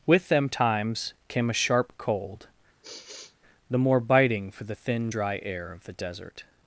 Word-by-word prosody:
With 175 Hz, +3 st, +5 dB
them 145 Hz, -4 st, +3 dB
times 110 Hz, -2 st, 0 dB
came 120 Hz, -1 st, -1 dB
a 110 Hz, -, +1 dB
sharp 125 Hz, 0 st, +2 dB
cold, -, -, -5 dB, 1.2 s
the 125 Hz, -, 0 dB
more 130 Hz, 0 st, +4 dB
biting 115 Hz, -5 st, +4 dB
for 105 Hz, -, -14 dB
the 105 Hz, 0 st, -8 dB
thin 115 Hz, -1 st, -3 dB
dry 100 Hz, -3 st, -3 dB
air 90 Hz, -2 st, -7 dB
of 90 Hz, -, -18 dB
the -, -, -13 dB
desert. 90 Hz, -1 st, -10 dB
115 Hz, 160 wpm, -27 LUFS, 100-130 Hz, 1.2 s, With